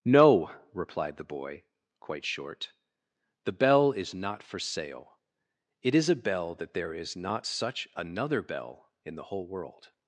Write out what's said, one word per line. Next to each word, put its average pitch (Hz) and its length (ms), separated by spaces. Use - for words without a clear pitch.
"No," 127 480
replied 78 440
the 80 60
boy, 71 420
quite 76 260
short; - 460
"the 107 60
bell 139 400
is 95 220
not 98 280
for - 160
sale. 71 640
It 127 100
is 156 160
a 175 60
bell 90 400
that - 180
there 85 200
is 82 220
not 95 320
such - 500
another 101 460
bell 64 500
in 80 100
the 78 100
whole 95 220
world. 90 440